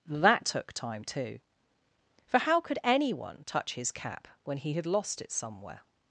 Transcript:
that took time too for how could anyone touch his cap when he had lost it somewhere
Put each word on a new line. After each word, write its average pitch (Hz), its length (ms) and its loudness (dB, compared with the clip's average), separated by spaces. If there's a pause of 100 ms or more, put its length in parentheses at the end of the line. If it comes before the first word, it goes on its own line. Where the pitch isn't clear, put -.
that 160 380 6
took - 280 -4
time 110 300 -6
too 117 360 -6 (880)
for 254 120 6
how 330 220 4
could - 220 -4
anyone 240 640 0
touch - 300 -2
his - 160 -2
cap - 360 -8 (160)
when 143 140 -4
he 147 160 -4
had 160 120 -2
lost 196 360 0
it - 100 -12
somewhere 101 500 -8 (300)